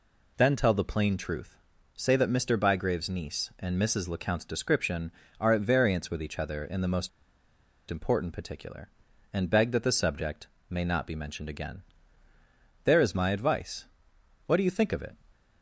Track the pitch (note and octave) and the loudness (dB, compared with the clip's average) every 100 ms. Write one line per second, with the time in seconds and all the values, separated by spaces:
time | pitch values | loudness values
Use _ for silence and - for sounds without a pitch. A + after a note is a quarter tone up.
0 | _ _ _ - C3 C#3 B2 G2+ F2+ G#2+ | _ _ _ 2 4 6 4 4 0 0
1 | G#2 F#2+ - E2 - _ _ _ _ - | 2 0 -4 -6 -8 _ _ _ _ -4
2 | - C3 G#2+ B2 - A2+ G2+ F#2+ F#2 F2 | 2 4 4 2 2 2 4 2 0 -2
3 | G2 F#2 D2+ - - - F#2 F2+ G#2+ G#2+ | -2 -6 -6 -8 -8 -6 -2 0 0 0
4 | F2 E2 - F2 - D#2+ - D3+ - E2+ | -2 -4 -4 -4 -4 -6 0 0 0 -4
5 | E2 _ _ _ A2 A2 G2+ C3 A#2 F2+ | -6 _ _ _ 2 2 4 4 4 2
6 | - D#2+ D#2 - D#2 D2 D2+ F#2+ F#2 F2+ | -2 -6 -4 -4 -4 -4 -4 -2 0 0
7 | F2+ _ _ _ _ _ _ _ - D#2+ | -4 _ _ _ _ _ _ _ -10 -8
8 | - F#2 E2+ D#2 - - - - - _ | -2 -2 -2 -8 -10 -12 -12 -14 -16 _
9 | _ _ _ G2+ F2 G#2+ A#2+ A#2 B2+ - | _ _ _ -4 2 4 4 2 0 2
10 | E2+ D2+ D#2 - - _ _ F2+ F2 E2+ | 0 0 -6 -6 -16 _ _ -2 0 -2
11 | - D#2 D2 - D2+ D2 C#2+ D#2+ - _ | -2 -8 -8 -8 -10 -8 -10 -10 -18 _
12 | _ _ _ _ _ _ _ _ - E3 | _ _ _ _ _ _ _ _ 4 4
13 | A#2 F#2 F#2 G2+ C3 C#3 - - - _ | 4 2 0 0 0 -2 -4 -12 -14 _
14 | _ _ _ _ - E3+ F#3 F#3 A3 D2+ | _ _ _ _ 0 2 2 2 0 0
15 | - - _ _ _ _ | -6 -14 _ _ _ _